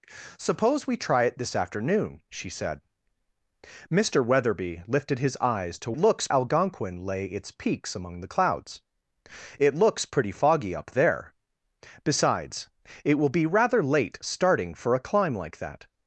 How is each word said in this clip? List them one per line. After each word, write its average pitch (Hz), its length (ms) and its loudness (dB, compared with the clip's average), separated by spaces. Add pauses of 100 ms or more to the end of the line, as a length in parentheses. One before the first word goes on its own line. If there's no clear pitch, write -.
(380)
"Suppose 233 480 0
we 247 100 0
try 123 280 2
it - 120 0
this 120 180 -6
afternoon," 107 720 -2
she - 220 -12
said. 78 320 -6 (1080)
Mister 143 320 2
Weatherby 98 640 0
lifted 135 320 -2
his 131 200 0
eyes 98 380 0
to - 180 -8
looks 190 340 2
Algonquin 131 720 0
lay 95 260 -4
its 98 260 -8
peaks - 440 -4
among 87 260 -10
the 92 60 -12
clouds. 151 540 -2 (760)
"It 139 160 6
looks 190 320 2
pretty 107 260 -2
foggy 143 440 0
up 76 160 -10
there 123 420 2 (680)
besides, 110 680 0 (340)
it 147 120 4
will 143 180 2
be 160 140 2
rather 220 360 2
late 135 380 0
starting 113 540 0
for - 180 0
a 127 60 2
climb 180 360 0
like - 220 -8
that." 73 300 -12 (200)